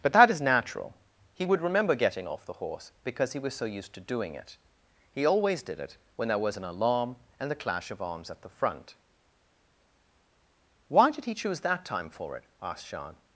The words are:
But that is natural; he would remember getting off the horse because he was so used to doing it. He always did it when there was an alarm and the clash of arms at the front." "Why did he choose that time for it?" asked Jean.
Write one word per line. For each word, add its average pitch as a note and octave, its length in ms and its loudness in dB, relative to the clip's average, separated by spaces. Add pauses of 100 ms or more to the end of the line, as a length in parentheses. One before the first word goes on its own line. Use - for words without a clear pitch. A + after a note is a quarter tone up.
But C#3+ 120 2
that A3+ 180 10
is D#3+ 100 -2
natural; B2+ 540 2 (380)
he F#3 120 -2
would F3 160 4
remember F3+ 340 2
getting F#2+ 320 0
off - 180 -8
the - 80 -10
horse D#2+ 380 -10 (120)
because B2+ 300 -2
he C#3+ 60 -6
was C3+ 160 -6
so A#2 100 -4
used G2+ 280 -8
to - 60 -16
doing F#2+ 360 -4
it. - 220 -16 (540)
He C#3 140 -2
always F#3+ 380 2
did E2 160 -8
it C#2 180 -10 (180)
when A2+ 120 -2
there A2 100 2
was G#2 200 0
an F#2 60 -8
alarm A#2+ 540 -2 (220)
and C#3 120 -4
the D3 40 -2
clash F2+ 360 -4
of G2 100 -10
arms E2+ 280 -6
at E2+ 120 -14
the - 80 -18
front." - 460 -2 (1900)
"Why A3 240 6
did - 140 -12
he A#3 80 -6
choose G3 280 -4
that F3+ 240 -2
time F2 240 -4
for D2+ 260 -8
it?" A#1+ 100 -12 (160)
asked F2 260 -10
Jean. D2+ 280 -10 (200)